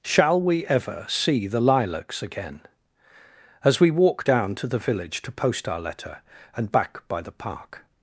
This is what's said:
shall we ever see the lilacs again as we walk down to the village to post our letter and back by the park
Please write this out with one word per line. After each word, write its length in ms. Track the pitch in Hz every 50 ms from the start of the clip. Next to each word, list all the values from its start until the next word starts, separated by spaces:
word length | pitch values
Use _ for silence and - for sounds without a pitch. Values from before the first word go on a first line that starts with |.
| -
shall 380 | - - - 156 151 175 180
we 240 | 180 180 170 170 156
ever 400 | - 147 127 - - 98 85 -
see 400 | - - - - 165 147 117 98
the 140 | 98 104 117
lilacs 600 | 117 135 131 131 113 92 82 80 - - - - 101
again 380 | - - - 82 78 71 - _ - _ _ _ _ _ _ _ _ _ - - _ _ _ - _ _ _ -
as 160 | 139 135 -
we 120 | 180 170
walk 340 | 151 165 185 180 - -
down 320 | - - 131 120 104 98 98
to 120 | - -
the 120 | 123 127 117
village 420 | - - 113 95 87 85 - -
to 80 | - -
post 360 | - - - 131 - - -
our 140 | 104 87 85
letter 400 | 82 82 80 - - 82 73 - _ _ - - - _ _
and 160 | - 113 101
back 360 | - - 98 - _ - _ _
by 120 | - 85
the 100 | 85 -
park 540 | _ _ - 110 78 - - _ - - _ _ _ _